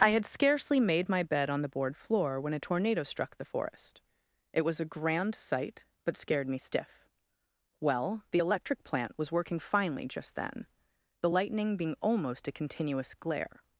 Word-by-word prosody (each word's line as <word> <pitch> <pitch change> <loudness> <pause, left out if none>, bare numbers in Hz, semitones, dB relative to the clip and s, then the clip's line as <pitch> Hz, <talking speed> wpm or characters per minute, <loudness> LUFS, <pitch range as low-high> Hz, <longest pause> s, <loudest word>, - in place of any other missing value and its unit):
I - - +11
had 215 0 +4
scarcely 285 +1 +4
made 180 -6 +4
my 185 -2 +4
bed 145 -4 +1
on 140 0 +1
the 145 - -2
board 135 0 -2
floor 155 -9 +1
when 150 +2 -1
a - - -2
tornado 185 +6 +1
struck 140 - -5
the - - -8
forest. - - -6 0.5
It 160 - +4
was 165 0 0
a 165 - 0
grand 160 +7 0
sight, - - -3 0.2
but - - 0
scared 140 -3 0
me 130 - 0
stiff. 130 - -5 0.7
Well, 145 - +1
the 175 - +5
electric 190 +10 +1
plant 125 -4 -2
was 155 0 -3
working 170 0 +1
finely, 185 -7 +1
just 130 - -8
then, - - -5 0.5
the 170 - +3
lightning 205 +3 +2
being 160 -3 -1
almost 180 - +1
a 140 - -3
continuous 145 -3 -3
glare. - - -4
165 Hz, 180 wpm, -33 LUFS, 145-200 Hz, 0.7 s, I